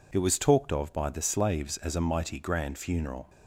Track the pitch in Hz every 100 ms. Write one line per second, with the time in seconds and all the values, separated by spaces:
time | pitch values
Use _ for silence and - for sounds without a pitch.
0 | - 98 92 - - 139 - 73 73 -
1 | 73 80 - - 104 80 71 - 82 85
2 | 85 82 82 71 92 85 71 71 - 85
3 | 73 64 - -